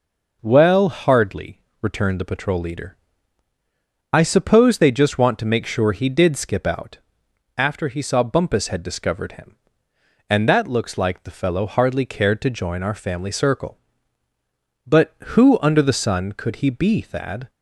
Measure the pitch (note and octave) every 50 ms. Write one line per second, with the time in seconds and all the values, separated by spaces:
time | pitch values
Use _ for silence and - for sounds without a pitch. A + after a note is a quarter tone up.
0 | _ _ _ _ _ _ _ _ - G#2+ A#2+ C#3+ D#3 F3 F#3 G3 G3+ F3 - -
1 | - - C3 A#2+ G#2+ G2 - E2+ - - - _ _ _ _ _ - G#2 - -
2 | G#2 F#2+ F#2 F2+ F#2 - F#2+ - - G2+ F#2+ F2 E2+ E2+ E2+ - - F#2+ _ _
3 | _ _ _ _ _ _ _ _ _ _ _ _ _ _ _ _ _ _ _ _
4 | _ _ - D#3 E3 - - F#3 - - G#3+ A3+ B3 B3+ A3 - E3+ C#3+ A#2+ B2
5 | C#3+ C#3 - - B2 B2 A#2 - A2+ A2 A2+ A2+ - - - - A2 G#2+ G2 -
6 | C3 C3 C3 E3 F3 F3 C#3+ - - - G#2+ F#2+ - F2+ E2 - - - - _
7 | _ _ _ _ _ _ _ _ _ _ _ - C3 D3 - - E3 C#3 A#2 D3
8 | C3 - - B2 A#2+ A#2 - E3 F3+ - - G#2 - - - F2 F2+ F2+ - -
9 | - F#2+ F2+ G2 F#2+ F2+ - - - - _ _ _ _ _ _ _ _ _ _
10 | _ _ _ _ _ _ G#2+ G#2 G#2+ B2 F3+ A#3 A3+ - B2+ A#2 G#2 - - -
11 | F#2+ F2+ F2+ _ _ - - - - F#2 F2 F#2 G#2+ G#2 - - B2+ C3 B2+ C3+
12 | C3 _ - - G#2 G2+ G#2+ - - C#3 A#2+ - - F2 F2 F2+ F#2 G2+ G#2 -
13 | - G2+ F2+ F2 F#2 G2 F#2+ - - C#3 C3 _ - - - _ _ _ _ _
14 | _ _ _ _ _ _ _ _ _ _ _ _ _ _ _ _ _ A#2+ D3 D#3+
15 | D#3 - _ _ - - - G#3+ B3 C#4 B3+ - - D3+ D#3 D3+ C#3+ C3+ - -
16 | - A2 F#2+ F2+ F#2 G2+ G#2+ - - A#2 A2 - - C#3 A#2+ _ E3 G#3 A3+ -
17 | F#2 _ - E2+ F2+ F2 F#2 A#2+ B2+ - _ _